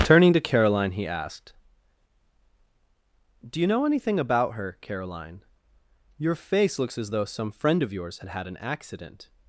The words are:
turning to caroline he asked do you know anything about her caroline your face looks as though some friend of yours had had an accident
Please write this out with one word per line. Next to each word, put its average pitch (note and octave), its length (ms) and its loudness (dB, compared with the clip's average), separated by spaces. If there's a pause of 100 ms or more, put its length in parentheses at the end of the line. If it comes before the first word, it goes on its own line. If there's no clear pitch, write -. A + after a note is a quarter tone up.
turning E3+ 300 8
to E3 80 4
caroline G#2 500 2
he F#2+ 160 -6
asked D#2+ 460 -8 (1900)
do B2 120 -8
you E3+ 80 2
know A#3 180 2
anything B3 340 0
about B2 340 0
her G2 280 -8
caroline F2+ 640 -10 (760)
your D#3+ 180 -2
face G3 420 0
looks B2+ 200 -4
as G#2+ 140 -8
though G#2 160 -2
some G#2+ 260 -8
friend D#3 320 0
of G2+ 100 -6
yours F2 260 -10
had D#2 100 -14
had F#2 180 -8
an F#2 100 -12
accident G2+ 720 -12 (180)